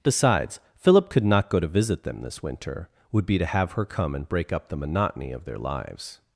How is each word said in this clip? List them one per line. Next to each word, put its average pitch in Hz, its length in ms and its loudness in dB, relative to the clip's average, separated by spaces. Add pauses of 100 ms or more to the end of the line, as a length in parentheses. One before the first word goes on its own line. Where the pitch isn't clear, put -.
Besides, 117 560 2 (160)
Philip 185 340 6
could 113 160 2
not 101 260 4
go 95 80 2
to 82 80 0
visit 101 360 0
them 57 180 -8
this - 200 -10
winter, 69 480 -8 (220)
would 104 140 2
be 98 120 0
to 87 80 0
have 95 280 0
her 107 120 -4
come 78 300 -4
and 69 120 -6
break 85 240 -2
up 80 180 -4
the 80 80 -6
monotony 73 540 -2
of 64 140 -12
their 57 140 -10
lives. 57 640 -8 (140)